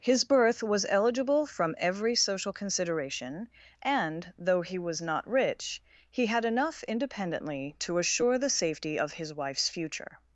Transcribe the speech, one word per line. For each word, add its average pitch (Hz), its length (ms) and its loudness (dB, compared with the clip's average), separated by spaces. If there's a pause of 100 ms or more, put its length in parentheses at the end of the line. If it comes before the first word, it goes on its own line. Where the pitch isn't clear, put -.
His 247 200 4
birth 240 400 6
was 208 260 2
eligible 247 560 4
from 165 320 -2
every 202 380 0
social 196 360 0
consideration; 170 1000 -4 (340)
and, 175 520 0
though 180 280 2
he 180 160 -4
was 170 200 -2
not 165 300 -2
rich, - 540 -2 (260)
he 247 160 0
had 226 180 0
enough 247 440 0
independently 165 880 -4
to 175 220 -2
assure 240 400 2
the 269 100 0
safety 156 480 -2
of 151 160 -2
his 156 180 -8
wife's 143 380 -4
future. - 480 -6 (180)